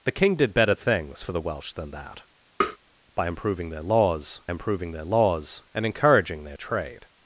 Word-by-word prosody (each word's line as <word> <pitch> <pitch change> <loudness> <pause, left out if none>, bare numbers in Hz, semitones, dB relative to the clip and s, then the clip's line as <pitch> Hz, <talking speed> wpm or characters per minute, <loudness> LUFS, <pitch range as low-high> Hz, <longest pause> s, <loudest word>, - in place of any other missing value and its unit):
The - - +1
King 195 0 +3
did 140 - +2
better 110 -3 +6
things 75 -7 -1
for - - -5
the - - -3
Welsh - - -7
than 75 -2 -10
that, 70 -2 -14 0.9
by 85 - -1
improving 90 0 -4
their 80 -1 -10
laws 85 -7 +2
improving 90 0 -4
their 80 -1 -10
laws 85 -8 +2
and 110 - -2
encouraging 105 - +4
their 75 -1 -14
trade. - - -6
85 Hz, 175 wpm, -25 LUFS, 75-110 Hz, 0.9 s, better